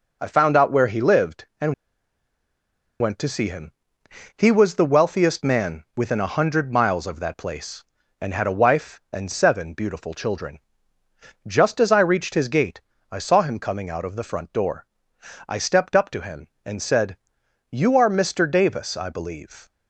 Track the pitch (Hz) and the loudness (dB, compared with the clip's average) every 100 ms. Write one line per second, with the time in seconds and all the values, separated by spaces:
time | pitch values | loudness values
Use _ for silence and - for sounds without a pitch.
0 | _ _ 139 151 156 147 143 139 123 107 | _ _ -2 2 4 4 4 4 2 2
1 | 135 180 90 - - _ 151 139 _ _ | 2 4 2 -6 -20 _ -6 -6 _ _
2 | _ _ _ _ _ _ _ _ _ _ | _ _ _ _ _ _ _ _ _ _
3 | 113 104 - - 104 85 78 _ _ _ | -4 -2 -6 -4 -6 -6 -16 _ _ _
4 | _ - - _ 214 214 202 - 156 151 | _ -20 -20 _ 4 4 2 2 4 4
5 | 165 196 170 - 139 123 92 80 _ - | 4 2 0 2 0 0 -2 -6 _ -6
6 | 120 110 95 - 160 156 135 120 113 90 | -2 -2 -2 0 0 0 0 2 2 2
7 | 92 78 82 - 92 76 - - _ _ | -4 -6 -8 -6 -8 -8 -12 -18 _ _
8 | _ _ 98 90 101 95 120 151 - - | _ _ -8 -2 -2 4 4 4 -2 -20
9 | _ 98 95 - 180 101 82 78 107 90 | _ -10 -8 2 2 2 -8 -6 -8 -6
10 | 85 82 113 95 73 76 _ _ _ _ | -12 -8 -6 -6 -8 -14 _ _ _ _
11 | _ _ - _ 107 104 202 - 220 214 | _ _ -20 _ -4 2 2 2 2 4
12 | 175 180 - 170 127 156 104 - _ _ | 4 2 0 -2 0 0 -2 -6 _ _
13 | _ 98 - 185 160 110 - 101 92 82 | _ -12 2 2 2 -4 -6 -6 -6 -6
14 | 92 101 113 87 82 113 92 76 _ _ | -6 -8 -8 -8 -6 -4 -4 -6 _ _
15 | _ _ - - - 107 - 185 180 - | _ _ -20 -20 -10 -8 0 0 2 0
16 | - 98 95 76 76 _ - 101 - 127 | 0 -10 -10 -14 -18 _ -12 -10 0 0
17 | 104 90 _ _ _ _ _ 120 208 262 | 0 -8 _ _ _ _ _ -2 2 4
18 | 233 190 185 - 165 180 190 101 - - | 4 2 -2 0 0 2 2 -2 -10 -10
19 | 92 87 85 78 - - - _ | -8 -8 -8 -10 -16 -20 -20 _